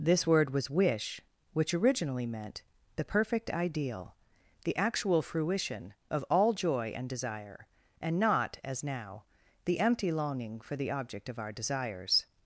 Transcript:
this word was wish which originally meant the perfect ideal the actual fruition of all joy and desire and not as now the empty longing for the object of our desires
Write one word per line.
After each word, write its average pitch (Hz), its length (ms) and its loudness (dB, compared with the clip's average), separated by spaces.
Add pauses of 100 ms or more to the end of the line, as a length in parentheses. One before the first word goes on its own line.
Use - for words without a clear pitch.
this 175 220 4
word 156 260 6
was 139 160 0
wish 139 540 0 (320)
which 160 220 2
originally 170 500 2
meant 110 380 -8 (320)
the 123 100 -2
perfect 220 460 0
ideal 143 640 -4 (500)
the 170 100 0
actual 185 460 2
fruition 151 720 -2 (160)
of 147 180 -2
all 202 260 6
joy 127 420 0
and 127 120 -4
desire 113 600 -8 (340)
and 165 160 0
not 190 460 2
as 135 200 -4
now 113 420 -8 (400)
the 175 140 0
empty 214 320 2
longing 131 480 -2
for - 160 -6
the 135 140 -2
object 120 400 -6
of 117 80 -8
our 107 140 -6
desires 110 760 -2 (200)